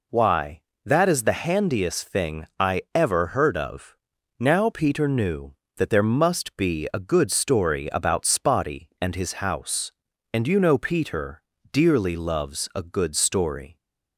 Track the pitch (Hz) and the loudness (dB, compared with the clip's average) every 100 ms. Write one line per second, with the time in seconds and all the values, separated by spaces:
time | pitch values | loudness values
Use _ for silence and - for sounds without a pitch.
0 | _ 117 107 85 73 80 _ _ 104 151 | _ 2 4 2 -2 -12 _ _ 0 2
1 | 196 143 110 98 160 190 196 120 87 - | 4 2 0 0 -2 0 0 0 -2 -4
2 | - 101 82 78 80 _ 95 90 - 165 | -4 -2 -2 -6 -14 _ 0 0 -2 0
3 | 151 87 85 120 151 87 69 - - _ | 2 2 0 0 0 0 -6 -10 -18 _
4 | _ _ _ _ 120 175 220 - 151 143 | _ _ _ _ 2 2 0 0 -2 0
5 | 147 131 95 73 71 _ _ - 95 104 | 0 0 0 -2 -10 _ _ -4 2 4
6 | 107 123 165 175 - - 95 80 76 107 | 4 4 2 0 -8 -4 -2 -2 -4 -8
7 | 92 175 135 - - 120 85 73 73 - | 0 2 2 -2 0 2 2 -2 -4 -2
8 | 87 85 - - 147 117 85 71 - _ | 0 0 0 0 0 0 -2 -10 -14 _
9 | 90 92 90 - 98 76 - - - _ | -4 -4 -6 -4 -4 -4 -6 -6 -6 _
10 | _ _ _ 113 117 196 180 135 - 170 | _ _ _ -4 0 2 4 2 0 -2
11 | 147 78 69 69 _ _ _ 135 170 139 | -2 -6 -8 -12 _ _ _ 2 4 4
12 | 92 85 82 80 71 76 - - 85 101 | 0 -2 -2 -2 -4 -8 -8 -8 -6 -2
13 | 82 76 - 101 82 71 71 _ _ _ | -2 0 0 0 -2 -4 -12 _ _ _
14 | _ | _